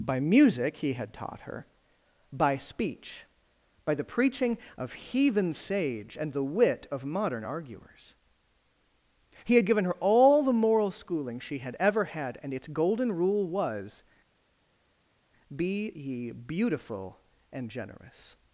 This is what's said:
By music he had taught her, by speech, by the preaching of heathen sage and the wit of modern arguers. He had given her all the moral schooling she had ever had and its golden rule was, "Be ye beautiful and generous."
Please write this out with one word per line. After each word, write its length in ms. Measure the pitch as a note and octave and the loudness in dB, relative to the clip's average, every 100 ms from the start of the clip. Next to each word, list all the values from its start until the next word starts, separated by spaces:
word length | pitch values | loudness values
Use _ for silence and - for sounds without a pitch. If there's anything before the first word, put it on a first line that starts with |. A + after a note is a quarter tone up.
By 180 | - C3 | -2 0
music 580 | D3 A#3 C#4+ B2 C3 - | 6 8 8 6 -2 -2
he 160 | D3 | -4
had 200 | B2 G#2+ | -2 -8
taught 280 | - - - | -8 -10 -10
her, 260 | - - - _ _ _ _ _ _ | -12 -12 -12 _ _ _ _ _ _
by 240 | C3+ D3 C3+ | 0 0 0
speech, 680 | - - G3+ - - - - _ _ _ _ _ | -6 -4 -4 -4 -14 -16 -20 _ _ _ _ _
by 80 | - | -4
the 100 | C#3+ | -4
preaching 540 | C#3 - C4 - B3 A#3 - | -2 0 0 2 -2 -2 -8
of 180 | - B2+ | -12 -10
heathen 600 | - - B3+ C#4 G#3 F3+ | -10 -4 2 4 4 0
sage 640 | D3 - G3 D3+ A2+ G#2+ - | -2 -4 -2 -2 -4 -10 -8
and 140 | D3+ | -4
the 100 | C#3 | -2
wit 440 | C#3 F3 G#3+ B2 - | -2 4 4 4 -6
of 160 | C3+ | -8
modern 380 | C3+ F3 G#3 A#2 | -6 -4 -2 -4
arguers. 720 | G#2+ D3+ C#3+ F#2 - - - _ _ _ _ _ _ _ _ _ _ _ _ - | -6 -8 -10 -16 -18 -20 -20 _ _ _ _ _ _ _ _ _ _ _ _ -14
He 100 | - | 4
had 120 | A#3+ F#3+ | 4 6
given 180 | G#3+ | 2
her 80 | F3+ - | 2 0
all 420 | F#3+ A3+ C4+ D4 | 4 8 8 8
the 120 | C4+ | 4
moral 360 | A#3 A3 A3 G3+ | 2 4 4 2
schooling 500 | - - E3+ B2+ A#2 | -4 -6 -4 -4 -8
she 200 | - C#3 | -8 -8
had 160 | B2+ B2 | -8 0
ever 260 | G3 G#3+ | 2 2
had 340 | F#3+ D#3+ C3+ - | -2 -4 -6 -8
and 100 | C#3 | -8
its 160 | C3 - | -8 -6
golden 440 | D3+ E3+ A3 B3 | 0 2 2 0
rule 360 | E3+ F3+ G#3 F#3 | 0 2 2 0
was, 560 | F#3 D3+ G#2+ G2+ - _ _ _ _ _ _ _ _ _ _ _ _ _ _ _ | -2 -2 -4 -8 -14 _ _ _ _ _ _ _ _ _ _ _ _ _ _ _
"Be 380 | C#3 F3+ G3+ G#3+ | -6 -4 -4 -6
ye 380 | D#3 C3+ B2 A#2+ | -8 -8 -6 -8
beautiful 880 | A#2+ A#2+ E3 A#3 D3+ - G2+ F#2+ - _ _ _ | -10 -8 -2 -2 -2 -6 -10 -10 -16 _ _ _
and 180 | C3 A#2+ | -10 -10
generous." 680 | A#2+ G2+ - - - - - _ | -10 -12 -14 -20 -20 -20 -20 _